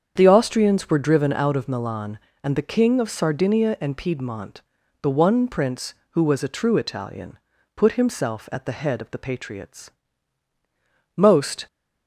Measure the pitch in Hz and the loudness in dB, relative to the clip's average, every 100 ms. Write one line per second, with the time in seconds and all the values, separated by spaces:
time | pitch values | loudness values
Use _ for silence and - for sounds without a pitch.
0 | _ - 185 202 233 226 208 196 - 156 | _ 4 6 6 4 0 2 2 0 -2
1 | 139 156 143 135 143 139 131 127 117 110 | 2 2 2 0 -2 -2 -4 -6 -4 -6
2 | 104 107 _ _ 143 139 143 - 226 254 | -8 -12 _ _ -4 -4 -2 0 2 2
3 | 220 - 160 147 190 220 220 220 139 139 | -2 -2 -4 0 2 2 0 -2 -6 -4
4 | 175 151 127 110 98 - _ _ _ _ | -6 -4 -6 -8 -12 -16 _ _ _ _
5 | 143 139 175 247 247 - 135 127 - - | -2 2 4 4 0 -2 -4 -4 -12 -16
6 | _ 170 156 139 139 - 226 196 - 104 | _ 0 0 0 -2 -2 0 0 -2 -10
7 | 98 - 92 - _ _ _ - 220 - | -12 -12 -14 -16 _ _ _ 0 2 2
8 | 247 - 127 110 - 131 - 113 151 117 | -2 -2 -6 -6 -10 -8 -8 -6 -4 -4
9 | 110 123 - 123 - 101 - - - _ | -8 -10 -8 -8 -8 -14 -14 -20 -20 _
10 | _ _ _ _ _ _ _ _ _ _ | _ _ _ _ _ _ _ _ _ _
11 | _ - 202 165 139 - - _ _ _ | _ 4 6 6 2 -10 -16 _ _ _